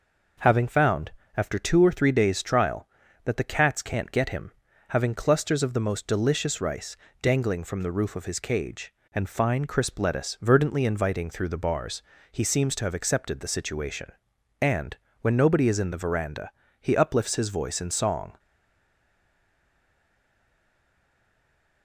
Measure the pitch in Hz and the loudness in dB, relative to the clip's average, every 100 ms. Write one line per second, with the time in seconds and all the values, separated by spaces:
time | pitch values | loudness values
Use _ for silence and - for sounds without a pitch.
0 | _ _ _ _ 123 117 120 147 147 80 | _ _ _ _ 4 4 2 2 2 2
1 | 78 - _ - - 104 - 170 180 - | -4 -14 _ -6 -2 -4 2 6 6 4
2 | 139 127 104 95 - 127 90 53 - _ | 2 4 2 0 0 2 2 -2 -12 _
3 | _ _ - - - - 151 - - 120 | _ _ -4 -4 -2 2 2 0 -6 -6
4 | - 123 - 76 55 _ _ _ _ 127 | -2 -2 -2 -6 -10 _ _ _ _ 0
5 | 120 117 - 151 - 151 135 123 107 101 | 0 0 2 2 2 0 0 0 0 -2
6 | - 104 120 151 147 - 87 69 - - | 0 2 2 0 -2 -2 -4 -4 -10 -16
7 | - _ 123 131 117 87 85 98 90 92 | -20 _ 0 2 0 -2 -4 -4 -2 -2
8 | 104 92 92 87 - 117 65 - - _ | -2 -4 -8 -8 -2 -4 -4 -10 -16 _
9 | _ 104 95 - 117 127 147 - 123 - | _ -4 -4 0 0 0 0 -2 -2 0
10 | 95 67 - - 104 135 147 143 123 104 | 0 0 -6 -6 4 6 6 0 0 0
11 | 98 92 82 - 90 82 85 78 58 - | 0 0 -6 -4 -4 -2 -2 -2 -6 -12
12 | _ - _ - 113 143 135 - 98 87 | _ -20 _ -4 0 0 0 -2 -4 -4
13 | - 135 - 67 - 90 - 76 71 - | -2 -2 -2 -8 -4 -6 -6 -6 -6 -8
14 | - _ _ _ _ _ 143 98 65 - | -14 _ _ _ _ _ -2 -2 -6 -14
15 | _ _ 113 120 151 160 123 104 92 85 | _ _ 0 4 4 6 2 2 -2 -4
16 | 87 85 78 73 - _ _ _ - 120 | -2 -2 -4 -8 -12 _ _ _ 0 2
17 | 156 123 - - 107 95 65 - 87 - | 2 0 0 -4 -4 -4 -4 -6 -4 -2
18 | 107 78 50 - _ _ _ _ _ _ | -2 -2 -8 -18 _ _ _ _ _ _
19 | _ _ _ _ _ _ _ _ _ _ | _ _ _ _ _ _ _ _ _ _
20 | _ _ _ _ _ _ _ _ _ _ | _ _ _ _ _ _ _ _ _ _
21 | _ _ _ _ _ _ _ _ | _ _ _ _ _ _ _ _